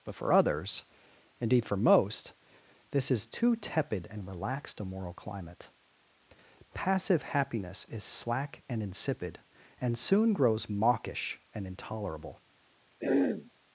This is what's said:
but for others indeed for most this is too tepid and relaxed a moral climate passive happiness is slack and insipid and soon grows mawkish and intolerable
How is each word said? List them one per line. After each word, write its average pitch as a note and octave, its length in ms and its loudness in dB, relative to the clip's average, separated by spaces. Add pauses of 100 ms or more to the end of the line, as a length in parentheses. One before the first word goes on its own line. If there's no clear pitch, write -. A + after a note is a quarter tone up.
but - 120 -10
for A2+ 180 2
others G2+ 520 4 (560)
indeed A#2+ 260 4
for G2 120 0
most A2+ 560 4 (580)
this C#3 200 0
is A2+ 140 2
too A#3 300 0
tepid G2+ 540 -2
and G2+ 160 -8
relaxed G2 540 -6
a G2+ 40 -4
moral F#2 300 -6
climate F#2 560 -10 (1040)
passive F#3 480 2
happiness G#2 640 -2
is - 180 -8
slack - 640 -4
and A#2 140 -2
insipid F#2 580 -2 (400)
and A#2+ 180 0
soon G#3+ 360 4
grows A2+ 360 2
mawkish A2 680 0 (140)
and G2 120 -4
intolerable F#2 760 -8 (1300)